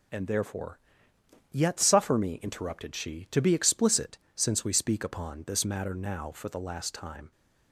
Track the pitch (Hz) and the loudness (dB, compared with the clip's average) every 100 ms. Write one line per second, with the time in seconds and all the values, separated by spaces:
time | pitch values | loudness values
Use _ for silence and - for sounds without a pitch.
0 | _ 104 95 107 98 92 85 - _ _ | _ -6 0 0 0 -6 -10 -12 _ _
1 | _ _ _ - _ 135 165 - - 196 | _ _ _ -20 _ 0 0 4 6 6
2 | - 123 95 82 104 - 90 80 82 - | 6 2 2 -2 -8 -6 -6 -6 -10 -8
3 | 82 80 92 143 160 165 - - 226 - | -8 -10 -2 2 4 4 2 4 4 4
4 | - - _ - - 107 104 95 - 107 | -2 -12 _ -2 0 0 2 0 2 0
5 | - - 82 76 80 101 104 98 95 92 | -2 -6 -8 -8 -4 -2 0 -2 -4 -4
6 | 98 90 76 - 104 92 92 85 - - | -4 -4 -8 -8 -8 -6 -6 -6 -8 -8
7 | 82 76 76 _ _ _ _ | -10 -12 -16 _ _ _ _